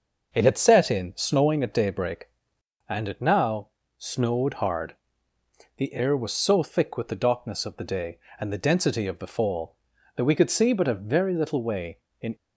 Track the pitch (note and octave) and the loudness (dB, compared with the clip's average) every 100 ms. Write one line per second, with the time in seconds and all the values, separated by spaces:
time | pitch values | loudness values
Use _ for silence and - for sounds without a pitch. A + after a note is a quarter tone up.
0 | _ _ _ A#2 A#2 - - A3 - G2+ | _ _ _ 2 2 4 6 6 6 -2
1 | F2+ - - C#3+ D3 D#3 A#2+ - G2+ F#2 | -4 -6 0 2 2 0 0 0 0 -2
2 | F2 F2 - _ _ _ _ _ - G#2 | -4 -6 -14 _ _ _ _ _ -8 -6
3 | G#2 - C3+ G3 A#2+ A2 - _ _ _ | -4 -2 0 2 2 -2 -8 _ _ _
4 | - - A#2+ A#2+ C3+ - G2+ E2 D#2+ - | -8 -2 0 0 -2 0 -2 -2 -6 -14
5 | _ _ _ _ _ _ - _ C3 B2+ | _ _ _ _ _ _ -20 _ -6 -2
6 | B2+ C#3+ A2 - - G3 D3+ - D#3 - | -2 -2 -2 -2 2 2 2 -2 -2 -4
7 | - G2 B2 B2 - F#2+ G#2+ - F#2 F#2+ | -6 0 0 0 -4 -8 -8 -8 -6 -4
8 | E2+ - - - G#2+ G2+ C#3 F3+ D3 A#2 | -4 -10 -20 -10 -6 -2 0 2 0 0
9 | F#2+ F2 F2+ - G#2+ F2 D#2+ _ _ _ | -4 -6 -8 -2 -2 -2 -8 _ _ _
10 | _ - B2+ D#3 D#3+ - A#3 G#3+ D#3 G2+ | _ -2 0 4 2 4 2 2 0 -2
11 | G#2 D3+ F#3+ F3 D3+ C#3 A2+ G2 E2+ - | 0 0 0 -2 -2 -2 -2 -4 -6 -12
12 | _ _ A2+ A2 _ | _ _ -10 -10 _